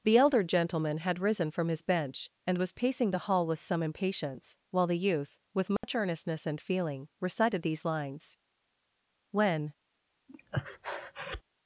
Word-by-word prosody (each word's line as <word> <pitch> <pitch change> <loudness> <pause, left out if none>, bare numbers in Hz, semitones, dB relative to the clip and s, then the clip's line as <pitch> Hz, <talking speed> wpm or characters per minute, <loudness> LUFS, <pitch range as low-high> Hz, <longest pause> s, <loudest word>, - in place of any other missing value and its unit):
The 220 +2 +8
elder 265 -2 +8
gentleman 165 -4 +1
had 180 +1 -1
risen 190 -5 +2
from 170 +1 0
his 165 -1 -1
bench, 160 -7 0 0.2
and 185 0 +2
was 185 0 +1
pacing 245 -1 +1
the 185 +1 -2
hall 185 -3 +4
with 160 -1 -1
some 170 -1 -1
impatience, 155 -4 -2
while 180 -2 +3
the 175 0 +2
youth, 170 -6 0 0.2
with 190 -1 0
much 200 +1 0
earnestness 170 -7 -1
and 150 -1 -2
feeling, 155 -8 -2
recited 190 +1 +2
these 160 0 -2
lines. 155 -2 -4 0.9
When 165 -8 +2
175 Hz, 145 wpm, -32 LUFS, 155-190 Hz, 0.9 s, The